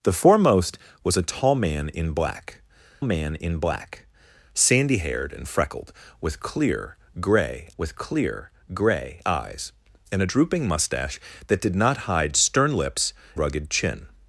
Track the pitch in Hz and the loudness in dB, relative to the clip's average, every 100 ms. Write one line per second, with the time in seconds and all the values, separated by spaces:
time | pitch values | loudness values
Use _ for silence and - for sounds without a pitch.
0 | - 92 175 214 170 95 87 - - _ | 2 6 6 8 6 6 2 -6 -20 _
1 | - 95 85 - 131 139 92 73 73 - | -2 0 -2 0 2 2 0 -2 -4 -4
2 | 82 78 78 - - - _ _ - _ | -4 -2 -4 -4 -14 -18 _ _ -20 _
3 | 131 82 76 78 85 82 85 - - - | -2 -2 -2 -4 -4 -2 -2 -2 -8 -20
4 | - _ _ _ _ - - 127 139 120 | -20 _ _ _ _ 0 4 4 4 0
5 | 78 62 69 - - - 76 - - - | 0 -4 -6 -10 -4 -2 -2 -4 -14 -20
6 | - - 80 - - - 139 55 50 - | -20 -6 -6 -4 -8 -2 0 0 -6 -16
7 | _ - 92 107 67 62 - - 82 - | _ -6 2 2 2 -8 -14 -8 -8 -8
8 | - 156 92 52 - _ - 90 107 85 | -4 -2 -2 -6 -16 _ -12 0 0 0
9 | 64 - - 80 50 - - _ _ _ | -4 -6 -4 -2 -4 -12 -14 _ _ _
10 | _ 95 95 127 165 180 120 78 - 64 | _ -2 2 2 2 0 0 -2 -2 -2
11 | 69 - - - - 101 104 92 117 139 | -6 -10 -16 -20 0 0 2 2 2 2
12 | - 85 76 71 - 135 143 113 69 - | -2 0 0 0 2 2 2 0 -2 -4
13 | - - - 80 73 73 73 - 85 - | -6 -6 -12 -4 -2 -2 -4 -2 -2 -6
14 | - - | -16 -20